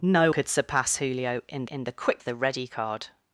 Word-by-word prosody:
No 165 -3 +6
could 150 -3 +1
surpass 140 -3 +3
Julio 130 -3 -1
in 135 -3 -6
in 140 -3 -7
the 120 0 -6
quick - - -1
the 125 - -6
ready 130 0 -1
card. 110 -2 -5
130 Hz, 200 wpm, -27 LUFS, 125-140 Hz, -, No